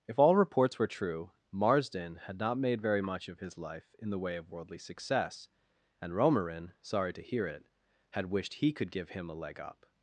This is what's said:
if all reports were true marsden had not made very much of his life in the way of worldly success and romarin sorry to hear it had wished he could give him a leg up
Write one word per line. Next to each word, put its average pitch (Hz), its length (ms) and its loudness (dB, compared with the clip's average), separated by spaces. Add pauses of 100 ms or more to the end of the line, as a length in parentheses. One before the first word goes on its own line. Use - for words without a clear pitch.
if 117 120 0
all 160 160 10
reports 131 440 4
were 110 80 4
true 85 440 -4 (200)
marsden 101 640 2 (100)
had 95 120 -8
not 117 180 0
made 123 240 0
very 104 200 2
much 95 280 -4
of 87 100 -14
his 92 180 -10
life 80 420 -10
in 110 100 -6
the 98 100 -2
way 90 160 -4
of 82 140 -10
worldly 85 280 -12
success - 720 -4 (520)
and 87 120 -8
romarin 92 580 2 (100)
sorry 92 320 -2
to 87 80 -12
hear 110 240 -2
it 73 200 -8 (460)
had 98 160 -2
wished 92 280 -2
he 151 180 2
could 110 200 -4
give 90 180 -6
him 87 200 -6
a 80 40 -8
leg 78 260 -8
up - 260 -14 (180)